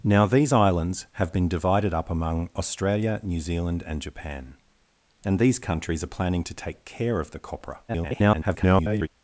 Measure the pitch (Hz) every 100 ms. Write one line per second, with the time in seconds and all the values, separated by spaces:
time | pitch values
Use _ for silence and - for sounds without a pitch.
0 | 101 101 104 131 147 123 101 87 85 92
1 | - - 92 95 87 87 92 98 101 82
2 | - 82 82 82 85 - - - 98 104
3 | 110 107 101 85 80 85 85 85 - 78
4 | 73 - 78 69 65 64 _ _ _ _
5 | _ _ 101 95 123 117 - 82 - 80
6 | - - 110 90 82 87 85 80 - -
7 | 117 104 76 - - - - - - 82
8 | 85 - 104 107 - - 92 92 82 107
9 | 82 _